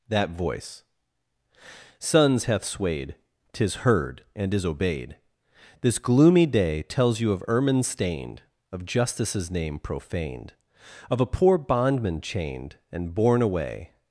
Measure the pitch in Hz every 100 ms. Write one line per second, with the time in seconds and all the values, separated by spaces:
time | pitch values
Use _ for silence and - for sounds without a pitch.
0 | _ 107 92 85 85 58 - - _ _
1 | _ _ _ _ _ _ - - - _
2 | - 160 143 127 - 101 - - 95 76
3 | 69 - _ _ _ - 104 - 127 101
4 | 65 62 _ - 98 101 87 73 92 71
5 | 62 76 _ _ _ _ - _ 127 -
6 | - 123 160 180 165 120 85 78 - -
7 | 123 110 113 92 101 117 139 131 123 -
8 | 92 78 62 53 _ _ _ 92 90 123
9 | 120 - 113 104 85 87 80 73 - 69
10 | - 90 78 62 55 _ _ _ - -
11 | - 123 127 - 185 185 139 123 127 139
12 | 104 80 - 101 78 64 69 - _ 85
13 | 87 87 117 120 113 90 65 53 - _
14 | _